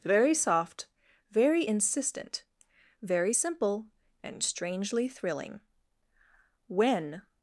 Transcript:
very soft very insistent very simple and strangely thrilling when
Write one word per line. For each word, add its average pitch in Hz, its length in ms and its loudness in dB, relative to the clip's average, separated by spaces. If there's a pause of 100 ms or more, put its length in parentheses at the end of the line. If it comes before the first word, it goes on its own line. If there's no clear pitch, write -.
very 214 300 4
soft 170 540 0 (420)
very 302 380 4
insistent - 800 -4 (560)
very 180 320 0
simple 220 580 -2 (360)
and - 180 -10
strangely 202 680 -4
thrilling - 520 -6 (1080)
when 185 560 0 (200)